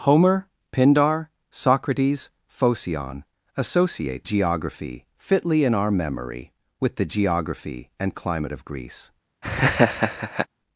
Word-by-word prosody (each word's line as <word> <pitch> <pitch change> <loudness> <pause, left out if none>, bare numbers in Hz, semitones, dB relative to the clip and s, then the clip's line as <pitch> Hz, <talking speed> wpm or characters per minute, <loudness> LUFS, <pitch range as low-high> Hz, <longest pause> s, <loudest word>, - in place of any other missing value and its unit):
Homer, 185 +7 +5 0.3
Pindar, 145 +4 +5 0.2
Socrates, 135 +1 +1 0.2
Phocion, 80 - -2 0.3
associate 80 - 0
geography 85 -10 -3
fitly 165 - +2
in 125 - +3
our 105 -1 +1
memory 60 -9 -4 0.3
with - - -1
the - - 0
geography 85 -10 -3
and 95 0 -3
climate 80 -5 -4
of - - -10
Greece. 65 -4 -11
105 Hz, 95 wpm, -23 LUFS, -, 0.3 s, Homer